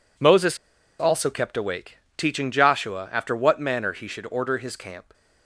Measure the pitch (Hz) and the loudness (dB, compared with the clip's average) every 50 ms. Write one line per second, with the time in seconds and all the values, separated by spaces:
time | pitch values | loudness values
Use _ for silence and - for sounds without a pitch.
0 | _ _ _ _ 139 151 185 190 175 175 - - _ _ _ _ _ _ _ - | _ _ _ _ 6 6 6 8 4 0 -2 -4 _ _ _ _ _ _ _ 0
1 | 147 165 156 - - 143 - - 123 - - 120 104 101 90 - - - - _ | 0 0 2 2 0 -2 -2 -2 -4 -2 -2 -4 -4 -2 -4 -6 -8 -14 -20 _
2 | _ _ _ - - 151 143 - 139 131 113 139 143 143 143 - - 113 98 95 | _ _ _ -4 -4 -4 -2 -2 -4 -2 2 4 4 4 4 2 -4 -6 -6 -8
3 | 95 95 117 117 - - 123 113 123 151 - - 147 139 127 120 107 98 87 - | -8 -4 -4 -6 -2 -2 -4 2 4 2 2 2 -2 -2 -2 -2 -2 -4 -4 -6
4 | 110 104 - - 101 - - 123 127 131 131 117 120 123 - - - 98 87 90 | -12 -12 -12 -12 -10 -6 -4 -4 -2 -2 -4 -4 -6 -10 -12 -12 -14 -14 -14 -16
5 | - _ _ _ _ _ _ _ _ | -18 _ _ _ _ _ _ _ _